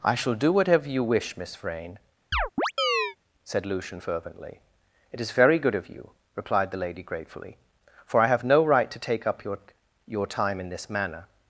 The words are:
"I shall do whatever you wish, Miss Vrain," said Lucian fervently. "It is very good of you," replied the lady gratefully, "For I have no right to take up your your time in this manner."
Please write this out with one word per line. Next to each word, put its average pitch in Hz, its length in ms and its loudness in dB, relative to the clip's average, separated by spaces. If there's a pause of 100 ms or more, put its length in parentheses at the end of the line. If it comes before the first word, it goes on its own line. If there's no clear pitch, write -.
"I 117 120 2
shall 120 180 -2
do 135 180 2
whatever 180 380 4
you 131 140 0
wish, 113 340 0
Miss 90 180 -8
Vrain," 85 440 -10 (1400)
said 95 220 -4
Lucian 92 380 -6
fervently. - 600 -8 (520)
"It 123 80 -10
is 113 100 -4
very 147 300 6
good 127 160 2
of 87 120 -4
you," - 220 -16 (240)
replied 98 380 -2
the 95 100 -4
lady 87 220 -6
gratefully, - 540 -10 (480)
"For 117 140 2
I 117 80 6
have 120 160 2
no 143 200 6
right 131 260 4
to - 80 -12
take 113 300 -2
up - 160 -4
your 98 160 -6 (480)
your 104 180 -2
time 98 340 -2
in 92 100 -8
this 90 200 -10
manner." 95 380 -6 (220)